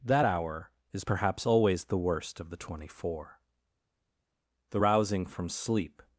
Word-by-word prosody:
That 135 +4 +5
hour 80 - -1 0.2
is 95 - -6
perhaps 95 0 -1
always 105 -7 +4
the 100 - -2
worst 90 -1 -2
of 85 - -12
the 85 - -12
twenty 80 -3 -11
four. 80 -1 -9 1.3
The 100 - -1
rousing 105 -2 +3
from 85 -2 -8
sleep 105 -8 -2
95 Hz, 145 wpm, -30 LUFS, 85-105 Hz, 1.3 s, That